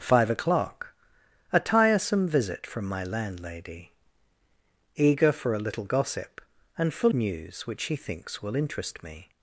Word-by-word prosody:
"Five 115 Hz, -3 st, +5 dB
o'clock. 180 Hz, -, -1 dB, 0.6 s
A -, -, +8 dB
tiresome 215 Hz, -3 st, +4 dB
visit 130 Hz, -, 0 dB
from 115 Hz, -4 st, -7 dB
my 95 Hz, -1 st, -4 dB
landlady; 85 Hz, -4 st, -8 dB, 1.0 s
eager 145 Hz, +1 st, +5 dB
for 125 Hz, -5 st, -2 dB
a 105 Hz, -, -2 dB
little 110 Hz, +1 st, -5 dB
gossip, 135 Hz, +6 st, -2 dB, 0.4 s
and 165 Hz, -1 st, +1 dB
full 235 Hz, +10 st, +3 dB
news 95 Hz, -9 st, -4 dB
which -, -, -7 dB
she -, -, -2 dB
thinks -, -, -8 dB
will 105 Hz, +5 st, -5 dB
interest 145 Hz, -, -4 dB
me. 80 Hz, -1 st, -15 dB
115 Hz, 140 wpm, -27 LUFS, 95-155 Hz, 1.0 s, A